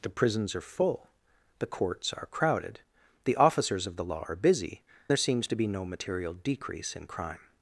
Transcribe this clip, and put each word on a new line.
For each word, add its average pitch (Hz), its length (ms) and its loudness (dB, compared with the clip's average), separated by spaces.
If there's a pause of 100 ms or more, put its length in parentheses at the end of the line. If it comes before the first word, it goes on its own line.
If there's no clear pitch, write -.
The 104 80 -6
prisons 107 460 2
are 87 60 -2
full, - 500 -2 (480)
the - 80 -2
courts - 440 -2
are - 200 -10
crowded, 123 500 0 (440)
the 120 100 4
officers 110 500 4
of 90 120 -8
the 90 80 -4
law 82 220 -6
are 80 80 -4
busy, 110 460 2 (300)
there 139 60 6
seems 123 320 2
to 113 80 0
be 110 100 2
no 98 180 -2
material 90 480 -4
decrease 90 640 -6
in - 100 -10
crime. 82 340 -8 (220)